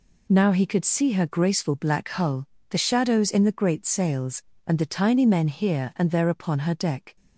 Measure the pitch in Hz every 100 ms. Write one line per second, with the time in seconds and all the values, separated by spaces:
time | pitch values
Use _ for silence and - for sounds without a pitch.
0 | _ _ _ 190 202 185 190 196 - -
1 | 277 190 165 170 180 202 - 143 156 147
2 | - - 165 131 135 - _ 180 - 247
3 | 247 226 208 202 208 - 190 156 - -
4 | 175 135 131 - - - - 160 156 -
5 | 202 254 247 180 156 139 208 147 127 -
6 | 175 170 170 170 - 143 156 170 175 135
7 | - _ _